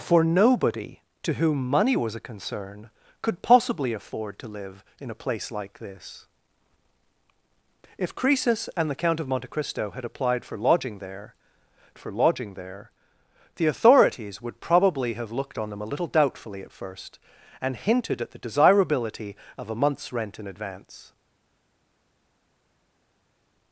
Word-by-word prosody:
For 170 -2 +5
nobody 195 +10 +3 0.2
to - - -1
whom 145 -6 0
money 150 - +4
was 115 -2 -2
a - - -7
concern 105 -1 -9 0.3
could 220 -6 -3
possibly 165 - +5
afford 110 -1 -8
to 120 - -10
live 100 -2 -11 0.2
in - - -9
a - - -13
place - - -4
like 100 -1 -8
this. 95 -1 -13 1.7
If 180 - -4
Croesus 255 -4 +2
and 165 -3 0
the 140 - -3
Count 165 +2 0
of 160 - -4
Monte 130 -1 -3
Cristo 130 -9 -4
had 130 - -10
applied 125 0 -2
for - - -9
lodging 125 -1 +2
there 95 +1 -12 0.6
for - - -10
lodging 120 - +1
there, 95 +1 -13 0.6
the 165 - +1
authorities 140 - +5
would 120 0 -9
probably 170 - +3
have 115 -1 -7
looked 135 0 -5
on 110 -1 -4
them 105 0 -9
a 105 - -6
little 150 +8 -4
doubtfully 120 -11 0
at - - -16
first 95 0 -12 0.4
and 130 0 -2
hinted 225 - 0
at 120 - -5
the - - -16
desirability 125 - +3 0.2
of 125 -4 -10
a 110 - -4
month's 145 +2 -1
rent 110 -4 -5
in 105 - -9
advance. 95 0 -11
125 Hz, 145 wpm, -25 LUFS, 105-165 Hz, 1.7 s, For